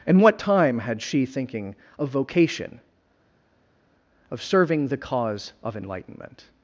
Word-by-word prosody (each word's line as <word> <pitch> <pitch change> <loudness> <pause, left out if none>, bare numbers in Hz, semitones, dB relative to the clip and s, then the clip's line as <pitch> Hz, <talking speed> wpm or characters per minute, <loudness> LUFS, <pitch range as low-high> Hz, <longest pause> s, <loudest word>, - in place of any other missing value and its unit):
And 180 +5 +7
what 215 -1 +7
time 180 -12 +3
had 115 -1 -5
she 135 +2 0
thinking 120 -6 -8 0.2
of 150 -1 -2
vocation, 155 +5 0 1.5
of - - -9
serving 165 -7 +2
the 140 0 -3
cause 110 -7 -4
of 115 0 -7
enlightenment? 95 -3 -13
135 Hz, 125 wpm, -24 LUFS, 110-165 Hz, 1.5 s, And